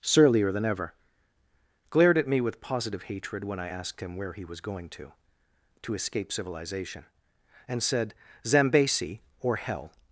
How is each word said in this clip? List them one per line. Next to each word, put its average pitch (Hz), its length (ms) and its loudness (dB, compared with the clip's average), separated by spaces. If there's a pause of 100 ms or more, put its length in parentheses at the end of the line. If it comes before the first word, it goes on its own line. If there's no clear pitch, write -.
Surlier 113 500 6
than 104 140 -2
ever. 92 280 -4 (960)
Glared 170 260 6
at 143 100 0
me 135 140 0
with 117 200 -4
positive 113 420 -6
hatred 98 400 -8
when 101 160 -6
I 87 100 -6
asked 90 340 -10
him 90 140 -8
where 92 180 -6
he 95 120 -10
was 82 160 -12
going 90 300 -8
to 71 200 -14 (680)
to - 120 -6
escape 104 380 -4
civilization, 87 760 -8 (640)
and 123 140 -4
said, 113 320 -2 (300)
"Zambesi, 135 800 4 (180)
or 120 160 0
hell." 80 360 -6 (200)